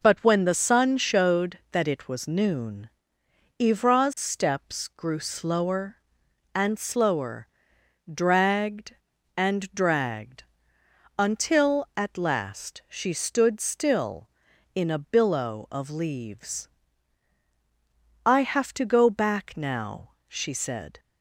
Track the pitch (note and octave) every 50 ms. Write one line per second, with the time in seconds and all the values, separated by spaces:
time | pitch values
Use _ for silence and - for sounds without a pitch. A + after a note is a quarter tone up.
0 | - A3 G3 - - A3+ G#3+ G3+ F#3 F3+ E3+ - - - A#3+ A#3+ C4 C4 C4+ B3+
1 | - - - G3 F3+ F3+ F3 F3 F3+ F3+ - - _ _ - F3 D#3+ D3+ C#3 -
2 | - - B2+ B2 - - D#3+ F#3 G#3+ G#3 E3+ C3 A#2 A2 G#2 G2+ G#2+ A#2 _ _
3 | _ _ _ _ _ _ _ _ _ _ _ _ B3 A3 A3+ F#3+ - B3 B3 B3+
4 | C4+ C#4+ C#4 - - - - _ G3+ D3+ C#3 C#3+ _ _ - - - - _ -
5 | - E3 D#3 D#3 - - - - - E3 E3+ E3+ F3 F3+ F#3 F#3+ G3 G3 - _
6 | _ _ _ _ _ _ _ _ _ _ _ F#3+ G3 G3+ A3 - - - - A#3+
7 | A3+ G#3 F3+ D3+ C3 A#2+ A2+ A#2 A2+ _ _ _ _ _ _ _ _ _ _ _
8 | _ - D#3 - F3 F3+ F3+ F#3 F#3+ G3 G3+ G3+ G#3 G#3+ G#3 G#3 - - _ _
9 | _ _ _ _ _ _ _ - F#3 G3 G3+ G3+ G3 - - - F#3+ F3 D#3+ D3
10 | C3 A#2+ A2+ G#2+ G#2+ B2+ - - - _ _ _ _ _ _ _ _ _ _ _
11 | _ _ _ - G3+ G3+ A3 - - - E4 D4+ C#4+ C#4+ C#4+ C#4+ - _ _ -
12 | G3+ G3+ _ - F3 E3 C#3 A#2 G2 G2 G#2+ - - - _ - _ _ - -
13 | - F#3+ E3+ - - - _ A#3+ A3+ A#3 G#3+ A3 - - - _ - D4 C4 F#3
14 | B2 G#2 F#2 D#2+ - _ _ _ _ _ _ _ _ _ _ F#3+ F3 E3 D#3+ D3+
15 | D3 _ - A#3 A3+ G#3 E3+ C#3 B2 A2+ G#2+ G#2+ - _ - C#3 C3+ C#3+ D3+ D#3
16 | E3 D#3+ C#3+ B2+ A#2 A2 G2+ - - - - - - _ _ _ _ _ _ _
17 | _ _ _ _ _ _ _ _ _ _ _ _ _ _ _ _ _ _ _ _
18 | _ _ _ _ _ A3+ B3+ C#4 C4+ - - C#4+ C4 - - - C4 G3+ B3 A#3+
19 | A#3+ A#3+ G3+ - G#3+ G#3+ G#3 G3+ - - - D#3+ D3+ C#3 C3 A#2 A2 G#2 G#2 -
20 | - _ _ _ _ _ - - - - C3+ - - - B2+ A2 D#2+ D2+ - -
21 | _ _ _ _